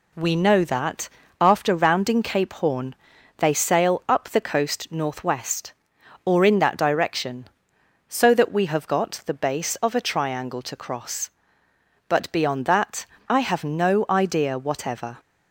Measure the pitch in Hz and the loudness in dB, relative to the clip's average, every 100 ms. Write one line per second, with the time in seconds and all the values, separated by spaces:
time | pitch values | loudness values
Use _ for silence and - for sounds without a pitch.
0 | _ - 165 165 196 202 170 127 151 - | _ -4 -2 2 4 4 2 -2 -4 -6
1 | - _ _ _ 175 208 - 170 160 175 | -14 _ _ _ 4 4 2 2 4 4
2 | 196 226 220 196 185 - 165 127 131 - | 2 0 0 -2 -2 -2 -2 -2 -6 -12
3 | _ - _ - 156 147 - 170 180 185 | _ -20 _ 0 0 2 2 2 4 0
4 | - 240 - 220 - 147 147 - - 160 | 0 -2 0 -4 0 -2 -2 -4 -6 -4
5 | 151 - 180 135 - - - _ _ _ | -4 -4 -2 -2 -4 -8 -10 _ _ _
6 | - - - 175 196 208 151 - 151 147 | -20 -8 0 4 4 4 2 2 0 0
7 | 170 - 127 123 127 _ _ _ _ _ | -2 -4 -8 -10 -16 _ _ _ _ _
8 | _ - 240 240 - 202 185 156 - 143 | _ 4 4 6 2 0 0 -2 -2 -2
9 | - - - 143 139 143 170 - 233 220 | -2 -8 -8 -4 -2 -2 -6 -2 -2 -2
10 | - 160 139 127 127 123 - 127 - 123 | -2 -2 -2 -4 -8 -10 -10 -12 -10 -10
11 | - - - _ _ _ _ _ _ _ | -8 -10 -10 _ _ _ _ _ _ _
12 | _ 175 - 170 151 135 127 190 - - | _ -2 0 -2 0 0 2 0 0 -8
13 | - _ - 262 254 180 147 156 180 202 | -14 _ -2 0 0 -4 -4 0 0 0
14 | - 190 190 165 139 131 139 147 139 120 | 0 0 0 0 -2 -2 -6 -6 -6 -8
15 | 120 117 _ _ _ | -10 -14 _ _ _